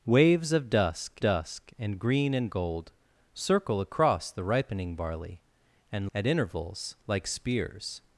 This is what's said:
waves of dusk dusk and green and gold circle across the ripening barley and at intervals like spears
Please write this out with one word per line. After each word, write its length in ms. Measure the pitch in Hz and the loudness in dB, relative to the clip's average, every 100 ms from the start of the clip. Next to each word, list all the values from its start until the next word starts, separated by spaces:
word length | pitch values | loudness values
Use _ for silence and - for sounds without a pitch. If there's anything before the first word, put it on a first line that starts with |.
waves 460 | 113 123 160 170 160 | 6 6 8 6 2
of 180 | 160 123 | 0 4
dusk 520 | 110 90 80 - - | 4 4 0 -12 0
dusk 520 | 107 90 78 - - - | 2 2 -2 -14 -16 -6
and 180 | 107 95 | -4 -2
green 360 | 113 139 143 | 0 2 2
and 160 | 131 117 | 0 -2
gold 400 | 92 87 82 80 _ _ _ _ | -2 -2 -4 -8 _ _ _ _
circle 460 | - - 196 - 101 | -10 0 0 2 -2
across 500 | 98 - 156 90 - | -2 2 2 2 -4
the 140 | - | -6
ripening 520 | 92 123 - 98 90 85 | 0 0 0 -4 -4 -4
barley 440 | 82 80 82 87 _ _ _ _ _ | -6 -6 -10 -14 _ _ _ _ _
and 220 | 104 98 | -6 -4
at 120 | 104 110 | -2 0
intervals 720 | 165 98 82 82 95 - - - | 0 -2 -4 -8 -10 -12 -12 -4
like 180 | 98 - | -2 -2
spears 760 | - 123 123 87 - - - _ | -6 -4 -2 -4 -8 -12 -14 _